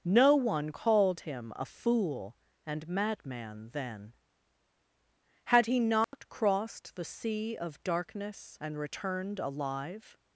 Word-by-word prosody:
No 245 +11 +8
one 180 - +1
called 200 -2 +4
him 120 -8 -7
a 130 - -4
fool 155 - -1 0.3
and 155 +1 -5
madman 130 - -4
then. 115 -5 -7 1.3
Had 240 -1 +7
he 250 +1 +3
not 225 +3 +2
crossed 210 0 0
the 175 - -5
Sea 220 +4 -3
of 170 -7 -8
Darkness 195 +4 -4
and 150 0 -6
returned 185 +6 -4
alive? 140 - -5
180 Hz, 115 wpm, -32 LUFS, 140-220 Hz, 1.3 s, No